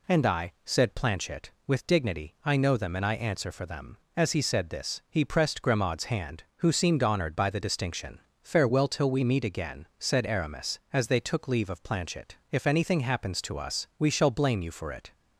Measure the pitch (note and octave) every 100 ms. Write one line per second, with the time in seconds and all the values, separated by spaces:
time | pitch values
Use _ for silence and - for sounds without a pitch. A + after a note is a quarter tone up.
0 | - F3 A#2+ F2 F2 _ - - A#2+ -
1 | B2+ F#2+ - C#2 - _ - C3 - F3
2 | A#2+ D#2+ D#2 _ D3+ C#3 C#3 B2 F#2+ F2+
3 | G2+ A2 A#2 F#2+ F#2 - F2 D#2 A#1+ -
4 | _ - D#3+ D#3+ - A2 E2+ D2+ - -
5 | _ D#3+ C#3+ E3 D#3 - C3+ A2 F#2 E2
6 | - A2+ D#2 D#2+ - _ E3+ - F3 D#3
7 | A#2 G#2 E2 D#2+ G2 G2+ G2+ - F#2 -
8 | - A#1 _ _ - E3+ B2+ C3 C#3 -
9 | C#3 C3 B2 C3 B2 F#2 D#2+ C#2 - _
10 | - C3+ G2+ G#2 D#2 D2 - - _ C#3
11 | A#2 B2 - D#3+ - A#2+ G2 F2+ - G2
12 | E2 - - - _ C#3 C#3+ D#3 E3 F3
13 | B2 B2+ G2 F2 - C#2+ C#2 - - _
14 | D3+ - D3+ A#2 C#3+ G#2+ E2 - D#2 B1+
15 | - _ _